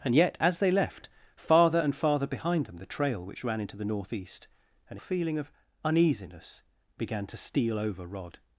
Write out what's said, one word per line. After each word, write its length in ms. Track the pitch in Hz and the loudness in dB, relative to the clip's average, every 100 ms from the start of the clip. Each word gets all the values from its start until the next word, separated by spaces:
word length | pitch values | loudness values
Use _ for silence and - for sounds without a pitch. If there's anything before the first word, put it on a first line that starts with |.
And 120 | 135 | 4
yet, 220 | 127 170 - | 4 4 2
as 200 | 170 175 | 0 2
they 120 | 190 | 2
left 380 | 190 131 - - _ - | 2 0 -4 -20 _ -20
farther 440 | - - 165 170 165 | -20 4 6 6 4
and 180 | 151 | 0
farther 320 | 135 156 147 135 | 0 0 2 -2
behind 400 | 131 170 175 131 | -4 -2 -2 -2
them 100 | 87 | -8
the 80 | |
trail 400 | 95 - 143 104 | -12 -4 -2 -2
which 180 | 98 - | -6 -6
ran 180 | 120 110 | -4 -2
into 160 | 104 101 | -4 -4
the 80 | |
northeast, 640 | 104 107 95 110 92 - - _ _ _ _ | -4 -4 -4 -8 -8 -18 -20 _ _ _ _
an 80 | 101 | -16
feeling 420 | - 185 165 156 | -6 -4 -2 -4
of 120 | 147 _ _ _ | -6 _ _ _
uneasiness 800 | 151 160 170 110 87 85 - - _ _ _ - | 0 4 4 4 -4 -14 -16 -20 _ _ _ -8
began 300 | 110 107 98 | -4 -4 -4
to 100 | 104 | -8
steal 420 | - 139 117 110 | -2 0 0 0
over 280 | 107 90 87 | -2 -4 -10
Rod. 320 | 95 87 - _ | -10 -10 -16 _